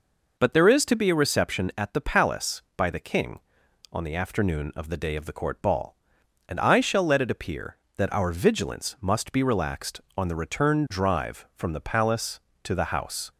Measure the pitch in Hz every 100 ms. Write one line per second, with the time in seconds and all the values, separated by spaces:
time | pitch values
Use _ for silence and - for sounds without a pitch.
0 | _ _ _ _ 120 160 180 285 - 226
1 | 196 160 143 - 90 - 90 - 104 151
2 | - 202 120 52 - - _ - 90 87
3 | - 185 160 - _ _ _ _ - -
4 | 82 80 78 - 98 78 73 - 76 82
5 | 80 76 76 - 71 67 104 71 - _
6 | _ _ _ _ - - 120 208 247 202
7 | 170 139 120 107 - 71 - - _ -
8 | 98 104 90 85 165 226 71 57 - -
9 | 95 110 - 131 131 101 76 69 - -
10 | _ - 90 82 80 - 147 151 147 92
11 | 95 85 60 57 - - 90 76 - 113
12 | 110 113 - - _ _ - 87 85 80
13 | - - -